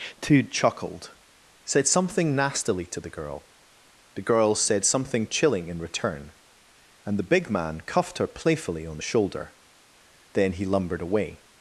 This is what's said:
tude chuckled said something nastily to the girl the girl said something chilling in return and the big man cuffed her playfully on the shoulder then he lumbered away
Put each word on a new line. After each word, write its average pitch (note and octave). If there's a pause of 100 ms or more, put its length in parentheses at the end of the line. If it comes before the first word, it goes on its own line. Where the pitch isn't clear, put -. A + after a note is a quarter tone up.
(180)
tude C3+
chuckled - (500)
said C#3
something F3
nastily C3
to -
the E2
girl D2 (680)
the G2+
girl A2
said G#2
something B2+
chilling G2+
in E2+
return E2 (720)
and G2+
the F#2+
big F3+
man E2
cuffed -
her G2
playfully F#2+
on D#2
the D#2
shoulder - (800)
then F#2+
he F#2+
lumbered F#2
away F2 (180)